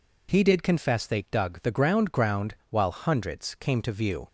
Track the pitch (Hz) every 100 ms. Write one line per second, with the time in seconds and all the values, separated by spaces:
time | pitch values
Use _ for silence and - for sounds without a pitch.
0 | _ _ - 185 196 185 - 170 - 117
1 | - 107 - 113 92 85 123 110 143 208
2 | 208 - 110 101 104 - _ 110 95 -
3 | - 143 90 71 - - - 123 120 101
4 | 107 82 -